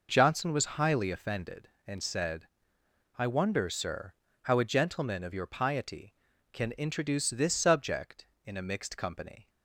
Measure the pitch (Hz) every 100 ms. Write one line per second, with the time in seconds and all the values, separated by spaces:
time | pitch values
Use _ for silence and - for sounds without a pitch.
0 | - 127 139 156 170 147 - - 156 143
1 | 95 87 - 104 85 - - _ - 98
2 | - 98 85 82 - _ _ _ _ _
3 | _ - 123 131 202 175 90 - 90 78
4 | 92 _ _ _ - 123 117 131 170 -
5 | 131 95 87 92 87 - 131 143 - 85
6 | - _ _ _ _ - 113 - 151 160
7 | 147 143 - 117 160 - 175 160 - 73
8 | - - - _ - 98 92 98 - -
9 | 92 82 82 - _ _